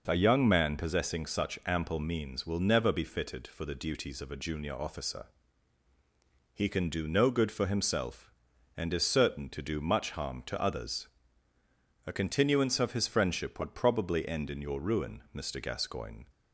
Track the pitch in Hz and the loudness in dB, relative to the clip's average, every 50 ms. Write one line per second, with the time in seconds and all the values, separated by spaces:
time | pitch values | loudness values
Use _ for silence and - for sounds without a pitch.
0 | _ - 87 87 92 107 123 139 135 110 95 85 78 76 76 76 82 82 82 87 | _ 2 2 4 6 6 6 6 6 6 6 6 4 2 0 -2 -2 0 0 0
1 | 80 - - 82 82 - - - 78 - - - _ 87 90 87 80 - 82 78 | 0 0 -4 -4 -4 -4 -2 -2 -2 -2 -4 -8 _ -2 0 0 0 -2 -2 -2
2 | 76 80 85 80 76 67 65 64 - 82 82 85 92 101 113 117 110 107 82 87 | -2 -2 -4 -4 -6 -8 -10 -10 -6 -4 -2 2 4 6 6 6 6 4 2 2
3 | 78 - - 85 76 - - 64 62 - - - 80 73 71 64 - 78 76 - | -4 -4 -4 -6 -4 -4 -6 -10 -12 -14 -10 -8 -8 -8 -6 -6 -4 -6 -4 -4
4 | - 71 65 - 71 65 71 69 - 85 80 76 73 73 67 64 76 - - - | -6 -8 -8 -8 -8 -8 -8 -8 -6 -6 -4 -4 -4 -6 -6 -6 -6 -6 -6 -8
5 | - - - 50 - _ _ _ _ _ _ _ _ _ _ _ _ _ _ _ | -8 -8 -8 -8 -12 _ _ _ _ _ _ _ _ _ _ _ _ _ _ _
6 | _ _ _ _ _ _ _ _ _ _ _ - 104 98 - 98 90 82 76 82 | _ _ _ _ _ _ _ _ _ _ _ 0 0 2 2 2 0 2 0 -2
7 | 78 76 82 98 117 135 123 123 113 101 - - 101 92 101 101 92 - - 73 | -2 2 4 4 4 6 6 4 2 2 2 0 0 2 2 0 0 0 -2 -2
8 | 64 62 - - - - _ _ _ _ _ _ _ _ _ - 85 82 87 85 | -2 -4 -8 -12 -20 -20 _ _ _ _ _ _ _ _ _ -4 -2 0 0 0
9 | - - - 135 123 - - 73 71 65 - - 69 73 78 76 71 85 104 107 | 0 2 6 6 6 6 4 -2 -8 -8 -8 -8 -4 -4 -2 -2 2 2 2 2
10 | - - - 82 73 67 64 62 - - - - - 98 - 67 58 - - - | 0 -4 -6 -4 -6 -4 -6 -8 -8 -8 -4 0 0 0 -2 -2 -8 -6 -8 -8
11 | - _ _ _ _ _ _ _ _ _ _ _ _ _ _ _ _ _ _ _ | -8 _ _ _ _ _ _ _ _ _ _ _ _ _ _ _ _ _ _ _
12 | _ - - - 98 95 - - 139 143 143 139 135 131 - - 123 110 - 117 | _ -8 -2 -2 -2 0 2 2 4 6 6 4 4 2 2 0 0 0 0 -2
13 | - - - 113 101 90 85 - 78 - - - 85 82 _ - - 123 120 117 | -2 2 2 2 4 4 2 -2 -4 -6 -6 -6 -8 -8 _ 2 2 4 4 4
14 | 95 87 85 82 - - 82 78 73 71 71 71 71 71 69 69 76 98 113 98 | 0 2 0 0 0 0 -2 -4 -4 -4 -6 -6 -4 -4 -4 -2 0 0 0 0
15 | 67 55 53 60 - - - 67 - - - 67 60 67 58 - - - - 62 | 0 -4 -8 -14 -16 -12 -10 -8 -8 -6 -6 -6 -6 -6 -4 -4 -6 -6 -6 -8
16 | 55 53 55 55 67 - _ _ _ _ | -8 -8 -10 -14 -16 -18 _ _ _ _